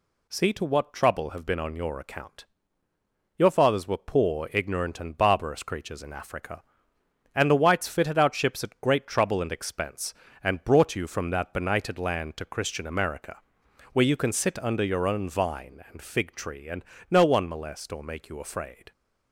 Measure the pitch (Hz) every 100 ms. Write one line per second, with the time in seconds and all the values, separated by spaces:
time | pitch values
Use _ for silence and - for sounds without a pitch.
0 | _ _ _ - 190 214 160 139 - -
1 | 131 92 76 85 82 85 80 80 82 69
2 | - - - - - _ _ _ _ _
3 | _ _ _ - 175 165 135 104 90 95
4 | - 139 95 76 78 104 95 90 87 82
5 | 85 80 104 95 80 71 - 80 - 78
6 | 73 71 - 80 - 76 _ _ _ _
7 | _ _ _ 135 143 143 160 180 - -
8 | 156 156 147 - 135 - 110 _ 123 139
9 | - - 104 98 85 82 - - 73 -
10 | - - - - 95 92 - 143 160 98
11 | 85 - 87 90 90 92 90 104 - 87
12 | 90 85 78 - 92 - 98 - 80 90
13 | 92 71 - - _ _ _ _ - 131
14 | 127 143 127 - 185 - 117 110 101 92
15 | 92 104 95 90 90 69 65 69 - 87
16 | - 123 101 - - 69 73 90 - -
17 | - 180 165 120 87 80 78 71 - 78
18 | 76 80 - 73 71 - 69 62 - _
19 | _ _ _